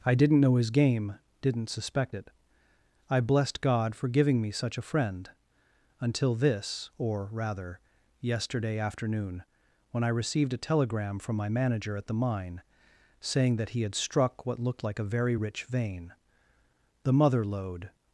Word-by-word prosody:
I 125 0 +4
didn't 145 +2 +7
know 130 -2 +7
his 120 -2 +2
game, 115 -7 +4 0.3
didn't 115 -5 0
suspect 115 +1 -3
it 100 -2 -10 0.8
I 130 - +4
blessed 135 +2 +2
God 115 -5 +2
for 135 - -3
giving 140 0 +4
me 110 -2 -2
such 115 +2 -4
a 125 - -5
friend 105 - -2 0.7
until 120 +1 +1
this, 120 -5 0
or, 105 -5 -2
rather, 100 -5 -6 0.4
yesterday 115 -1 -2
afternoon, 105 -3 -4 0.5
when 120 - -2
I 115 - +2
received 125 +4 +1
a 125 - -6
telegram 115 -10 0
from 110 +4 -5
my 105 -1 -2
manager 110 -4 0
at 100 - -9
the - - -6
mine 100 -7 -2 0.6
saying 130 -3 +2
that 110 -2 -3
he 120 +2 -3
had 105 -3 -3
struck 130 -3 +1
what 125 -1 -3
looked 125 +1 -3
like 105 0 -4
a - - -1
very 120 +3 0
rich 110 -2 -3
vein 100 -9 -4 0.9
the 130 - +3
mother 135 -5 +6
lode. 95 -2 -7
115 Hz, 160 wpm, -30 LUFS, 105-125 Hz, 0.9 s, didn't